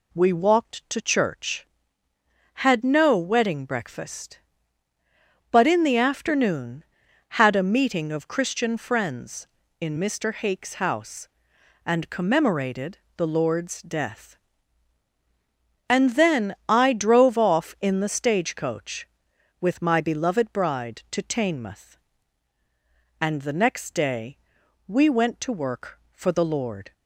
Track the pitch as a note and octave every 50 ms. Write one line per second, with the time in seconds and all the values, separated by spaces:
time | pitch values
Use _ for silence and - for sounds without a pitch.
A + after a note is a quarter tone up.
0 | _ _ _ E3 F3+ F#3+ F3+ E3 F3 G#3 G#3+ A#3 - _ - - _ _ - A3+
1 | - - - G3+ D3 F#2+ - _ - - - - - _ _ _ _ _ _ _
2 | _ _ _ _ _ _ _ _ _ _ _ - - C4+ B3+ A3+ A#3+ B3+ C#4 D4+
3 | D#4+ D4+ B3 F#3 E3+ F3 G#3+ A#3+ A3+ G3+ D#3 C#3+ C3+ C3 C#3 A#2+ G#2 - - -
4 | F#2 - - - - - - _ _ _ _ _ _ _ _ _ _ _ _ _
5 | _ _ _ _ _ _ _ _ _ _ - A#3 A#3 D#4 F4 F4 E4 D4 B3 A#3
6 | A#3+ C4+ C#4 - - E4+ D4+ C#4 B3+ G#3 E3+ C#3 B2 A#2+ A#2+ D3+ - _ _ _
7 | _ _ _ _ _ _ - - A3+ G#3+ G3+ G3 F#3 F#3 G#3+ C4 C#4 A#3+ - F3
8 | D#3 D3+ D3+ D3+ - - - - C4 - - - B3 A3+ A#3 A3 - - B3 A#3
9 | G#3 D#3+ B2+ A#2+ B2 A#2+ - - - _ _ _ _ _ _ _ E3+ D#3 D3+ D#3
10 | F#3 G#3 - - - G#3+ G#3+ - - G#3 F#3+ _ - - - - G3 E3+ B2+ G#2+
11 | G#2+ - - - - _ _ _ _ _ _ _ _ _ _ _ _ - E3+ E3
12 | D#3 _ - - F3+ F#3+ B3 D#4+ D#4 A#3 F3 C#3+ C3 B2+ A#2+ B2+ C3 E3+ G3+ _
13 | _ _ _ - E3+ D#3+ D#3 D#3+ E3 D#3+ D#3+ E3+ F3 F3 - - - E3+ - D#3
14 | C#3 G#2 - - - - - _ _ _ _ _ _ _ _ _ _ _ _ _
15 | _ _ _ _ _ _ _ _ _ _ _ _ _ _ _ _ _ _ A#3+ C4
16 | C4+ C4 A3 C4+ D#4+ E4+ D#4+ B3 G#3 G3 - _ _ - G#3+ A#3+ B3+ C4+ C4 G3+
17 | - G#3+ A#3 B3 C4 C4 G#3+ A#3 A3 G3+ E3 D#3+ - - - _ - G3 F#3+ F#3+
18 | G3 G3+ - - - A#3+ A3 F#3+ E3 - - - D#3 C3 A2 G#2+ _ - - -
19 | - _ _ _ _ _ _ _ _ _ _ _ F3+ F3+ E3 - F3 E3+ E3 E3
20 | D#3 E3 D#3 D3+ D#3+ F3 F#3 A#3 A#3+ - _ G3+ F#3 D#3+ C#3 B2+ A#2+ A#2 A2+ -
21 | _ _ - - - _ - A#3+ G#3+ F#3 E3 C3 A#2 G2 - - - _ _ _
22 | _ _ _ _ _ _ _ _ _ _ _ _ _ _ _ _ _ _ _ _
23 | _ _ _ _ D#3+ D#3 D#3 C#3+ C3+ D3+ D3 E3+ G#3+ B3+ _ - - - _ F3+
24 | D3+ C#3 B2+ A2+ A2 B2 C#3 _ _ _ _ _ _ _ _ _ _ - F#3+ C4
25 | D4+ D#4 B3+ A3+ A#3 A#3+ - _ - - A#3+ E3+ C#3 C3 B2 - - - - _
26 | _ _ _ _ - F#3 D#3+ F3 E3+ D#3+ D#3 C#3+ B2+ A#2+ G#2 G2 G2 - _ _
27 | _